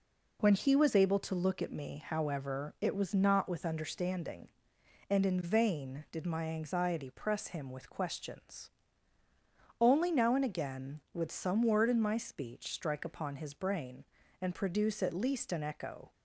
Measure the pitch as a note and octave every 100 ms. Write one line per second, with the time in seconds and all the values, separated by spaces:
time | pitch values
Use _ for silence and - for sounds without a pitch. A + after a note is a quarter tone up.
0 | _ _ _ _ G#3 G3+ C#4 C#4 D4 G3+
1 | F#3+ G3+ - F#3 F#3 - F#3 D#3 D3 D3
2 | - D#3+ D3+ C#3 C#3 C3+ D3 - G3+ G3
3 | G3 F#3+ G3 G3 - F3 E3+ D#3+ D#3 -
4 | F3+ F#3 C#3+ F2 - _ _ _ _ _
5 | _ G3 F#3+ F#3 F3 A3 A3+ D#3 C3+ C3+
6 | - E3 E3 E3 D#3+ D#3+ D#3 F3 F3+ E3+
7 | C3 - G#3+ G#3+ - E3 C3+ B2+ - -
8 | F3+ - - A#2+ - - - _ _ _
9 | _ _ _ _ _ _ - _ A#3 D4
10 | F4 D#4+ A3+ C4 C4 F3 C#3 C3 C3+ D3+
11 | _ E3+ D#3+ - F#3 G#3 A#3 G#3+ A3+ A#3+
12 | G#3+ A3+ - - A#2+ B2 - - E3 D3+
13 | - - D3 C#3+ D3+ - F#3+ G3 B2+ B2+
14 | - _ _ _ F#3 - F#3+ F#3 G#3+ -
15 | F#3 F3 B3+ C4+ - D#3+ D3+ - A2+ -
16 | - _